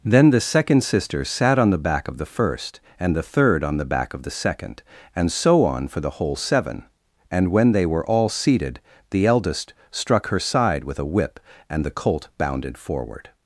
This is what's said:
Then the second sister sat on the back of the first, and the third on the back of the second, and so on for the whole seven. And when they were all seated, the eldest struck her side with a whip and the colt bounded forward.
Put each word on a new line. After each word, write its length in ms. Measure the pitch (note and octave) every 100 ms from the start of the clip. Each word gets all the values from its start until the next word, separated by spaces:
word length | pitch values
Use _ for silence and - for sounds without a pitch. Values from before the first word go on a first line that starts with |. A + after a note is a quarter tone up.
Then 280 | G#2+ B2 D3+
the 100 | B2
second 420 | - F3 - C#3
sister 400 | - G#2 - C#2+
sat 360 | C2+ - B2+ C3
on 100 | A2
the 80 | F2+
back 300 | D#2+ D2 -
of 100 | B1+
the 80 |
first, 540 | D2+ - G#2 A#1+ - - _ _
and 160 | F2+
the 80 | D#2+
third 400 | - - C3+ D#2+
on 140 | D2 D2
the 80 |
back 300 | C#2 C2+ B1+
of 80 | C#2
the 80 | C2+
second, 500 | - G2+ - - - _ - -
and 160 | F2+ F2
so 320 | - E3 E3+
on 240 | F#2+ B1+ C#2
for 120 | -
the 120 | C#2+
whole 240 | - D#2
seven. 500 | C#2 - C3+ C2+ - - _ _ _ _
And 220 | F2+ F#2
when 200 | G2+ A#2+
they 140 | G2+
were 200 | E2+ E2
all 220 | - A2+ A2
seated, 520 | - - A#2+ C#2 C2 _ _ _
the 160 | G2 G#2
eldest 460 | A#2+ F2+ C#2+ - - _
struck 360 | - - A2 -
her 120 | F#2+
side 460 | - C#3 A#2 D2
with 120 | B1+ C#2
a 80 |
whip 340 | C#2+ F#2+ D#2 - _ - _
and 160 | D#2
the 60 | D2
colt 380 | - - D#2 - -
bounded 400 | D2 C2+ C2 B1
forward. 500 | - D2 A1+ G#1+ - _